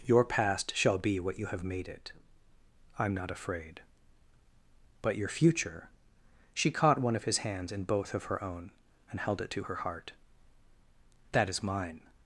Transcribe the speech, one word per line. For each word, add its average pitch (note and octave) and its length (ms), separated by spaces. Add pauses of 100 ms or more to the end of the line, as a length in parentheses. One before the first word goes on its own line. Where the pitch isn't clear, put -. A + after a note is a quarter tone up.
"Your A#2+ 220
past G2+ 500
shall G#2 220
be F#2+ 220
what F#2 200
you G2+ 80
have F#2 160
made F#2 240
it. - 240 (880)
I'm G#2 160
not F#2 180
afraid. E2+ 500 (1200)
But G#2+ 160
your G2+ 120
future" D3+ 600 (640)
She - 180
caught D3+ 280
one A#2+ 160
of G#2+ 80
his - 160
hands F#2+ 320
in G2+ 140
both G2+ 280
of G2+ 120
her G2 180
own F2 280 (380)
and G2 100
held G#2 220
it - 100
to G2 120
her F#2+ 120
heart. E2+ 380 (1160)
"That G#2+ 180
is - 140
mine." F#2+ 380 (240)